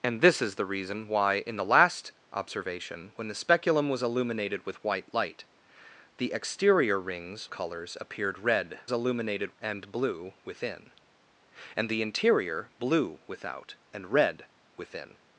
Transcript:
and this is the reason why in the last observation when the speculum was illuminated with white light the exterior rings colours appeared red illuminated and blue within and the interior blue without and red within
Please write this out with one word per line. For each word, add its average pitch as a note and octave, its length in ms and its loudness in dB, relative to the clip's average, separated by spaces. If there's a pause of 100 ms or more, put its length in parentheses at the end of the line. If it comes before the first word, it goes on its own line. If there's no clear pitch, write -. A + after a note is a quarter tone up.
and A#2 180 0
this E3+ 200 8
is G#2 140 -2
the G#2 100 0
reason G2 420 -6
why G2+ 360 2
in A2+ 120 -8
the G2+ 100 -2
last D3 480 4 (200)
observation F2+ 800 -6
when A2 120 -8
the G#2 80 -8
speculum E3 540 4
was B2+ 120 0
illuminated A#2 640 -2
with - 180 -8
white G2 300 -2
light G2+ 320 -2 (720)
the B2+ 140 0
exterior C3+ 680 4
rings F2+ 500 -8
colours E2+ 540 -8
appeared G2 400 -4
red G2 400 0 (100)
illuminated A#2 720 -2
and G2+ 300 -6
blue F#2+ 440 -4 (100)
within G2 460 -10 (840)
and A2 140 -2
the A2 140 0
interior G#2+ 760 0
blue B2 480 0
without - 480 -10 (180)
and G2 200 -8
red A2 320 2 (320)
within D2 400 -14 (220)